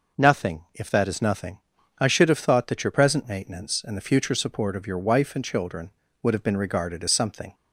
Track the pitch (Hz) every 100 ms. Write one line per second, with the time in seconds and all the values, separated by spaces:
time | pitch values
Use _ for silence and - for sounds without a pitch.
0 | _ - 139 139 101 80 _ - 104 107
1 | 98 87 107 98 92 95 _ _ _ _
2 | 135 - 165 151 - 123 - 120 107 -
3 | 143 147 - 98 98 92 - - - 98
4 | - 135 - - 113 - 101 95 98 92
5 | 98 123 143 139 123 117 90 82 85 _
6 | _ _ 120 110 110 98 98 95 85 85
7 | - - 110 - 92 _ _